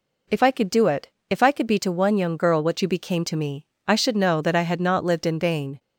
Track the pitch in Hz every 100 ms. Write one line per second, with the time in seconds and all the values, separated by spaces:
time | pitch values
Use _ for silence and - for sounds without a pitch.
0 | _ _ _ 214 262 262 196 226 202 139
1 | - _ _ 196 254 285 233 208 190 175
2 | 196 214 175 165 175 160 156 165 180 175
3 | - 175 170 160 147 139 _ _ - 220
4 | - 214 185 160 160 170 170 175 180 185
5 | 175 170 170 160 170 160 139 139 _